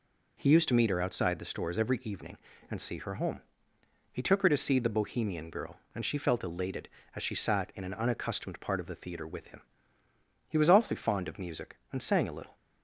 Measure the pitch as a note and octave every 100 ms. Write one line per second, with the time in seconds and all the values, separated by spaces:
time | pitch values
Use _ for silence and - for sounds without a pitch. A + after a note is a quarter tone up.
0 | _ _ _ _ C#3 D#3+ - A#2+ A2+ F2+
1 | F2+ - G2+ E2+ E2+ - E2+ F2+ A2 -
2 | A2 G2 D2 G#2+ - - - G2+ - E2+
3 | - G2+ E3 E2 _ _ _ _ _ _
4 | _ - B2+ F#3+ F3+ D3 - C3 A2+ G#2+
5 | G#2 B2+ G#2+ E2+ D#2+ D#2 D#2 - _ A#2+
6 | - D3 - A#2+ F2+ F2 F#2 E2 - -
7 | _ - - G#2 - G#2 F#2 - F#2 G#2+
8 | A#2 A#2 - G#2+ - F2 - F#2+ E2+ E2+
9 | F#2 E2+ D#2+ E2+ - - _ _ _ _
10 | _ _ _ _ _ D#3 D3+ G3 - -
11 | - G2+ F2 - F2+ D#2+ D#2 - _ C3+
12 | - G3 G2 D2+ - _ _ _